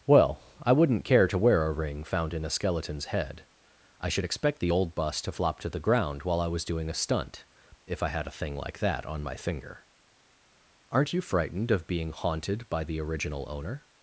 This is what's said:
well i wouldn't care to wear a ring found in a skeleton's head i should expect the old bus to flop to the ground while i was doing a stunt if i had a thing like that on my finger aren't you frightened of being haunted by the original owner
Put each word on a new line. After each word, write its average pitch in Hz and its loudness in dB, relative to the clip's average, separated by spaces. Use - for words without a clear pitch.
well 95 8
i 120 4
wouldn't 135 4
care 113 6
to 95 0
wear 90 6
a 80 0
ring 76 -4
found 82 -2
in 78 -4
a 78 -4
skeleton's 80 -2
head 73 -4
i 90 -2
should 87 0
expect - -2
the 87 2
old 87 2
bus 78 -2
to 92 -6
flop 85 -2
to 85 -4
the 78 -4
ground 82 0
while 87 2
i 85 0
was 85 -2
doing 80 -4
a 78 -8
stunt - -4
if 92 -6
i 82 0
had 73 -4
a - -10
thing 73 -6
like - -8
that 90 -2
on 76 -6
my 69 -6
finger - -8
aren't 139 2
you 175 0
frightened 95 0
of 92 2
being 82 -2
haunted 92 -4
by 80 -2
the 80 -4
original 78 -4
owner 76 -8